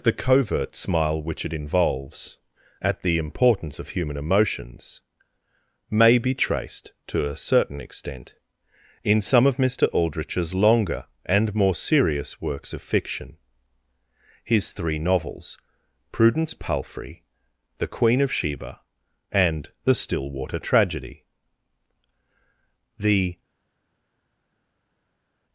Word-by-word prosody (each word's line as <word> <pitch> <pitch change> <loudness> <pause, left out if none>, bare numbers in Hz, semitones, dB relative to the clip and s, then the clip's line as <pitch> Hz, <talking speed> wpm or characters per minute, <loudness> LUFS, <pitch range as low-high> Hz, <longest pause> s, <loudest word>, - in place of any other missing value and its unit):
The 115 - +4
covert 130 0 0
smile 80 -3 +1
which 80 +2 -6
it 80 - -5
involves, 75 -3 -2 0.4
at - - -2
the 85 -2 +1
importance 80 - 0
of - - -9
human 75 -5 -4
emotions, 75 - -2 0.9
may 115 +3 +6
be 130 +2 -1
traced 135 - -3
to - - -2
a 70 0 -4
certain 70 0 +2
extent 65 0 -9 0.7
in 105 +1 +3
some 120 +4 +8
of 140 -1 +2
Mister 130 -1 +2
Aldrich's 85 +2 -2
longer 105 -1 +2 0.2
and 100 +3 +1
more 100 -3 +2
serious 80 - +1
works 70 -1 -5
of - - -7
fiction: - - -4 1.1
his 110 -3 +6
three 80 -2 -3
novels, 85 -2 -2 0.6
'Prudence 150 +8 +2
Palfrey,' - - -7 0.5
'The - - -2
Queen 120 +3 +2
of 140 - +1
Sheba,' 75 -1 -4 0.5
and 85 -6 +1
'The - - +4
Stillwater 65 -1 +1
Tragedy.' - - 0 1.7
'The 95 -4 +1
90 Hz, 105 wpm, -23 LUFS, 75-115 Hz, 1.7 s, some